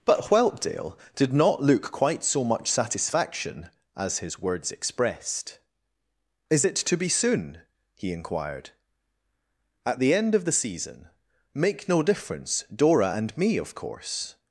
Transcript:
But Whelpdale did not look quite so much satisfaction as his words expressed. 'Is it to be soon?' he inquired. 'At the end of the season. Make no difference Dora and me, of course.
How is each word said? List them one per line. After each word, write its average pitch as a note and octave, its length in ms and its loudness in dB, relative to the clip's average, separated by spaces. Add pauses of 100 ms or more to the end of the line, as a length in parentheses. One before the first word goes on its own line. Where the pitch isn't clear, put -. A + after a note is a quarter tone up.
But - 200 4
Whelpdale - 720 2 (180)
did C3 160 2
not D3+ 300 4
look C#3 300 4
quite D3 320 0
so C#3 200 0
much A2+ 260 0
satisfaction - 1000 -2 (260)
as F#2 240 -4
his E2+ 200 -8
words F2+ 320 -2
expressed. - 880 -4 (920)
'Is D#3 160 2
it F#3 140 0
to - 200 0
be F3 120 -4
soon?' F2+ 520 0 (340)
he F#2 160 -6
inquired. D2+ 600 -6 (1120)
'At B2 160 -2
the C3 140 4
end G#3+ 220 2
of F#3 100 2
the E3 60 0
season. E2 580 -6 (440)
Make G3 360 -2
no E3+ 140 4
difference F2 600 -2 (100)
Dora A#2+ 420 4
and A2 220 -4
me, F#3 200 0
of D#2 180 -6
course. - 600 -10 (160)